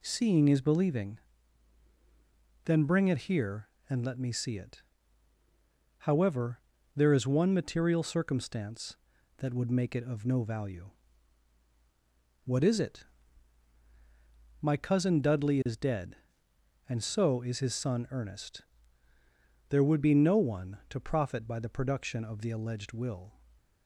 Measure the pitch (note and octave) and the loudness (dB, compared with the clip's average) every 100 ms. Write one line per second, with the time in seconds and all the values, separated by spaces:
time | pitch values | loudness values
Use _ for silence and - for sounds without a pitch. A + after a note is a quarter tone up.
0 | - - A#3 E3+ C#3+ C#3 C3+ D#3 F#3+ B2+ | -8 0 4 6 6 4 2 2 2 -2
1 | G2+ A2 _ _ _ _ _ _ _ _ | -6 -12 _ _ _ _ _ _ _ _
2 | _ _ _ _ _ _ - D#3+ C#3+ F#3 | _ _ _ _ _ _ 0 2 4 4
3 | F#3+ D3 - F3+ G2+ G#2 - _ _ C3 | 2 0 0 -2 -2 -6 -12 _ _ -4
4 | B2 B2+ B2 A2+ - G#2 F#2 - _ _ | -4 -4 -6 -4 -6 -8 -12 -20 _ _
5 | _ _ _ _ _ _ _ _ _ _ | _ _ _ _ _ _ _ _ _ _
6 | - D3 F#3+ C3 A#2+ A#2+ _ _ _ C#3 | 0 2 2 0 -4 -8 _ _ _ 2
7 | D3 C#3 C3 C#3+ F3+ F#3+ - E3+ E3+ E3+ | 6 6 4 2 4 2 0 -2 0 0
8 | D#3 E3+ D#3+ C3 - A#2 G#2 A#2 - - | 0 -4 -2 -4 -4 -8 -8 -10 -14 -16
9 | _ _ _ _ C3+ B2 A#2+ B2 B2 B2 | _ _ _ _ -4 -2 0 0 0 -4
10 | A#2+ A2+ A#2 B2+ A2 A2 G2+ F2+ G2 _ | -4 -2 0 2 0 -4 -6 -8 -14 _
11 | _ _ _ _ _ _ _ _ _ _ | _ _ _ _ _ _ _ _ _ _
12 | _ _ _ _ - B2+ F3 A3 - - | _ _ _ _ -4 2 2 2 -2 -6
13 | - _ _ - _ _ _ _ _ - | -20 _ _ -20 _ _ _ _ _ -20
14 | - _ _ - - - D3+ G3 - F#3+ | -20 _ _ -20 -20 -4 -2 -2 0 0
15 | F#3 D#3+ C#3 D3+ C#3+ C#3+ B2+ A2+ C#3 A2 | 2 2 4 2 2 2 0 -2 -2 -2
16 | F2+ - _ _ _ _ _ _ - A#2+ | -6 -16 _ _ _ _ _ _ -8 -6
17 | - - F3+ B2 B2 A#2+ C3 - C#3+ A#2+ | -4 0 2 2 -2 -4 -4 -2 -2 -2
18 | A#2+ C3 G#2 G2 - - _ _ _ _ | -4 -6 -8 -10 -16 -18 _ _ _ _
19 | _ _ _ _ _ _ _ C#3+ C#3+ D#3 | _ _ _ _ _ _ _ 2 4 4
20 | D3+ C#3+ D#3 G#3 C#3+ G2 F#2 G2+ - C3 | 4 6 6 4 2 -4 -10 -14 -12 -12
21 | - D#3+ C#3 A#2+ A2+ A#2 A2+ - C3 C3+ | -4 -2 -2 -6 -6 -8 -6 -4 -2 -2
22 | - A#2 A2 G#2+ A2+ A2 A2 A2 G2+ A2+ | -4 -8 -8 -6 -6 -4 -6 -8 -10 -8
23 | B2 F#2 F#2+ _ - _ _ _ | -6 -8 -14 _ -20 _ _ _